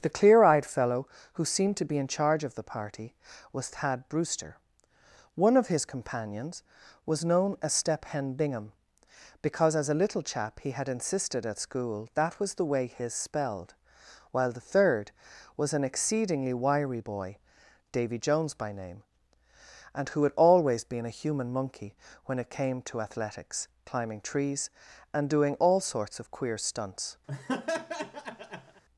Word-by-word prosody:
The 160 - 0
clear 215 +5 +10
eyed 150 -7 +8
fellow 125 0 0 0.3
who 165 -3 -2
seemed 195 +5 +2
to 180 - -1
be 150 -1 -2
in 135 -1 -1
charge 150 +2 +2
of 135 -5 -6
the 110 - -8
party 110 +3 -10 0.4
was 135 -2 -5
Thad 130 -3 -4
Brewster; 160 +2 -3 0.8
one 215 +9 +6
of 255 -3 +6
his 160 -6 +1
companions 115 +3 -8 0.4
was 160 0 -1
known 180 +4 +3
as 155 - -2
Step 155 +2 +2
Hen 140 -4 -4
Bingham, 125 -7 -3 0.7
because, 160 +1 +3
as 150 -1 +1
a 150 +3 +2
little 200 -2 +1
chap 110 -4 -5
he 140 - -4
had 135 0 -5
insisted 130 0 -2
at 110 -3 -5
school 115 -4 -5
that 155 +2 +1
was 200 -2 -2
the 185 - 0
way 135 -4 0
his 120 -2 -7
spelled, - - -4 0.6
while 130 -1 +1
the 120 0 -14
third 190 - +4 0.4
was 150 -1 -1
an 150 -3 +1
exceedingly 145 - +1
wiry 135 -1 +1
boy, 100 -3 -8 0.6
Davy 120 -1 -2
Jones 150 +5 +1
by 105 - -7
name, 95 0 -13 0.9
and 140 0 -4
who 150 - 0
had 145 - +4
always 160 -9 +7
been 120 -1 -6
a 115 - -10
human 140 -6 -3
monkey 130 -5 -5 0.3
when 130 -1 -4
it 125 0 -6
came 130 -2 -3
to 115 - -6
athletics, 110 0 -6 0.2
climbing 115 -4 -5
trees, 140 +2 -2 0.4
and 145 -1 0
doing 145 -1 +3
all 180 +3 +5
sorts 105 - -4
of 120 - -13
queer 115 -5 -5
stunts. 95 -3 -4
135 Hz, 155 wpm, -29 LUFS, 120-155 Hz, 0.9 s, clear